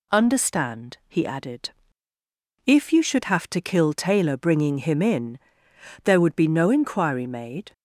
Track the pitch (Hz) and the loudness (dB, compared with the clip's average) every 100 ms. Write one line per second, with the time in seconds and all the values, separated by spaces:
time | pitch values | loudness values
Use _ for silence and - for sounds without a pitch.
0 | _ 208 233 262 - 180 127 113 123 - | _ 2 2 0 -2 -2 -4 -6 -16 -20
1 | _ 175 - 135 135 120 - _ _ _ | _ -4 -4 -8 -10 -12 -14 _ _ _
2 | _ _ _ _ _ _ - 285 - 320 | _ _ _ _ _ _ 2 2 4 2
3 | 311 262 - 180 - 180 - 180 156 147 | 2 -2 0 -2 -2 -8 -2 2 2 0
4 | 180 202 165 139 170 156 147 139 156 151 | 0 2 0 0 0 2 0 -2 -2 0
5 | 220 160 117 120 _ _ _ _ - - | 0 -2 -6 -14 _ _ _ _ -20 -6
6 | - 185 170 - 160 165 175 285 285 - | 2 4 4 2 2 2 2 2 0 -2
7 | 160 127 123 120 117 143 - _ | -2 -2 -6 -10 -10 -12 -14 _